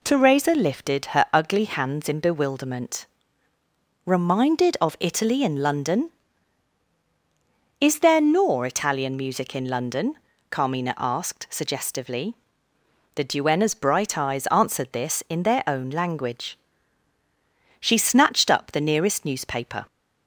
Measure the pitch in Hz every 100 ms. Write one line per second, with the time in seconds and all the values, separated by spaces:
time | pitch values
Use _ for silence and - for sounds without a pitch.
0 | - 285 262 277 330 320 175 - - 139
1 | - 147 - 156 156 196 214 - 131 147
2 | 147 147 175 160 139 135 131 127 120 -
3 | - _ _ _ _ _ _ _ _ _
4 | - 180 175 190 277 320 359 - 160 -
5 | 170 - 220 262 240 143 143 147 143 196
6 | 330 _ _ _ _ _ _ _ _ _
7 | _ _ _ _ _ _ _ _ 294 -
8 | 339 320 302 339 381 127 123 - 147 139
9 | 131 135 131 127 131 139 127 127 123 127
10 | 226 311 _ _ _ - 135 131 127 -
11 | 127 135 - - - - 151 135 - -
12 | 127 123 180 - _ _ _ _ _ _
13 | _ - 135 143 147 165 220 - 139 160
14 | 208 160 139 135 - 185 220 - 127 120
15 | 143 - - 165 180 254 - 135 131 151
16 | 175 156 123 120 - - _ _ _ _
17 | _ _ _ _ _ _ _ _ - 226
18 | - 247 302 - - 151 - - 151 151
19 | 196 - 156 131 - 123 120 107 - _
20 | _ _